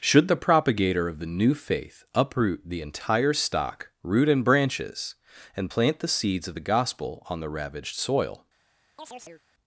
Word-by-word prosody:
Should 150 +4 +7
the 175 - +4
propagator 105 - +3
of 80 -3 -8
the 85 - -8
new 100 - +3
faith 145 -1 -6
uproot - - +1
the 85 -1 -7
entire 110 - 0
stock, 150 - -2
root 115 - +3
and 135 -4 +4
branches, 135 +2 +1 0.4
and 95 -2 -4
plant 120 - +1
the 170 - -4
seeds 100 - 0
of - - -10
the - - -10
Gospel - - -2
on 90 -2 -5
the 80 - -7
ravaged 75 -1 -7
soil? - - -2
110 Hz, 155 wpm, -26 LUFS, 85-145 Hz, 0.4 s, Should